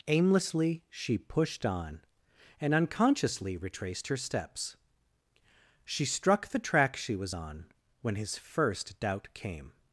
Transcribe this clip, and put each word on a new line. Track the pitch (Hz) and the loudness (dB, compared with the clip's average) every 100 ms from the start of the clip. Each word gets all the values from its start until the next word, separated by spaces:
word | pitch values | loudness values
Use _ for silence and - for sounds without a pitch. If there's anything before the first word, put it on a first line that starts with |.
| - | 2
Aimlessly | 156 185 190 185 160 165 165 _ | 4 6 6 4 0 0 0 _
she | - - 110 | -10 -2 -2
pushed | - - 160 - | 0 0 0 0
on, | 117 90 80 71 _ _ _ _ - _ | -2 -2 -4 -10 _ _ _ _ -20 _
and | 147 | 2
unconsciously | 156 165 - 247 285 120 - 98 90 | 2 2 4 4 4 0 -2 -6 -4
retraced | 92 - 95 90 - | -6 -6 -6 -6 -4
her | 131 | -4
steps. | - 117 78 - - - _ _ _ _ _ _ _ _ _ _ | -2 -4 -4 -10 -10 -12 _ _ _ _ _ _ _ _ _ _
She | - - | -10 -4
struck | 139 - 180 202 - | -2 2 4 2 2
the | 247 | -4
track | - 156 135 | 2 4 4
she | - - | 0 -4
was | 98 95 | -4 -4
on | 92 80 76 82 _ _ _ | -6 -8 -12 -16 _ _ _
when | 117 | -4
his | 104 104 - | -4 -6 -8
first | - - 139 92 - - | -6 0 0 0 -10 -4
doubt | 107 98 - | -2 -2 -6
came. | - 104 78 65 _ _ | -10 -8 -8 -14 _ _